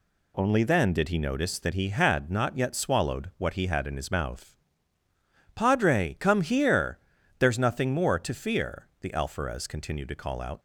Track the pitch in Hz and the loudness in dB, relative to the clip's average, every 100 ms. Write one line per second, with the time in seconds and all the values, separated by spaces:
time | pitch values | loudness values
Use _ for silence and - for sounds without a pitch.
0 | _ _ _ - 98 107 113 170 110 82 | _ _ _ -2 2 4 4 4 4 2
1 | 78 85 71 67 87 - - 95 95 104 | 0 0 -2 -2 -4 -2 -4 -2 -2 0
2 | 170 78 71 101 127 127 123 - - 127 | 2 0 -2 -2 -2 -2 -4 -4 0 2
3 | 78 65 82 _ 87 95 92 76 69 69 | 2 -2 -8 _ -4 0 0 0 -2 -6
4 | 69 90 69 62 - _ _ _ _ _ | -4 -2 -2 -8 -18 _ _ _ _ _
5 | _ _ _ _ _ - 233 269 196 117 | _ _ _ _ _ 0 2 4 4 4
6 | 85 - 190 208 160 254 285 123 65 - | 0 0 2 2 2 2 4 2 0 -6
7 | _ _ _ _ 131 117 123 117 131 143 | _ _ _ _ 2 4 0 0 -2 0
8 | 175 85 - - 220 214 65 - _ _ | 0 0 -2 -6 -4 -2 -4 -8 _ _
9 | 92 78 71 - 67 62 - 76 - 76 | -6 -4 -4 -4 -6 -6 -8 -8 -6 -6
10 | 67 71 - 62 62 71 | -6 -8 -8 -6 -8 -8